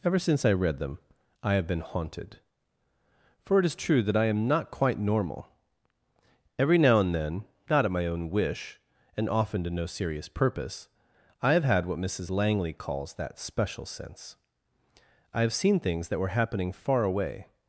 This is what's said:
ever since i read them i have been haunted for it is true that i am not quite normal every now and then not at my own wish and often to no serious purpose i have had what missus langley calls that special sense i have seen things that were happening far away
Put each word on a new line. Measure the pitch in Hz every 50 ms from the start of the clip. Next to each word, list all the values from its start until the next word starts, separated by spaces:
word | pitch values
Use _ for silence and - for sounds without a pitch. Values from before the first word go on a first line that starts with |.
| -
ever | 175 185
since | 180 - - 151 139 -
i | 120 98
read | 92 92 82 76 69
them | 78 67 69 - _ _ _ _ _ _ _ _ -
i | 104 98
have | 98 87
been | 80 90 82
haunted | - - - 90 80 78 - - - - - - _ _ _ _ _ _ _ _ _ _ _ _ _ _ _ _ _ _ _ _
for | _ - 190 196
it | 180
is | 165 -
true | - - - 160 127 104
that | 101 101
i | 107 113
am | 110 104 107 110
not | 123 147 165 110 -
quite | - - 139 131 95
normal | 80 104 101 107 110 98 78 58 - - _ _ _ _ _ _ _ _ _ _ _ _ _ _ _ _ _ _ _ _ _ _
every | - 135 147 170
now | 170 151 131 117 107
and | 95 90 85
then | 80 78 76 82 95 107 _ _ _ _ -
not | 151 147 120
at | 98
my | 92 87 87
own | 85 85 85 85 80
wish | 85 104 95 73 - - - - - _ _ _ _ _ _ _ _
and | - 110 -
often | 107 110 110 - - 98 85
to | 85
no | 87 85 85
serious | 82 - - 98 82 78 76 - -
purpose | _ - 135 127 - 73 65 - - - - _ _ _ _ _ _ _ _ _ _ _
i | - 127 151
have | 180 151
had | 135 107 90 87
what | 90 85
missus | 78 92 95 - - 90 85
langley | 92 98 104 107 107 101 87 82 76
calls | _ - - 71 69 71 - -
that | - 78 - - -
special | - - _ - 107 - - - 71
sense | - - - - - - - - - - _ _ _ _ _ _ _ _ _ _ _ _ - _ _ _ _ _ _ -
i | 117
have | 113 117 -
seen | - - 196 208 175
things | - 92 82 82 85 -
that | - 82
were | 95 92
happening | 87 120 113 - - 98 90 90
far | 87 - _ - 135 123 110
away | 98 92 101 95 73 55 - - _ _ _ _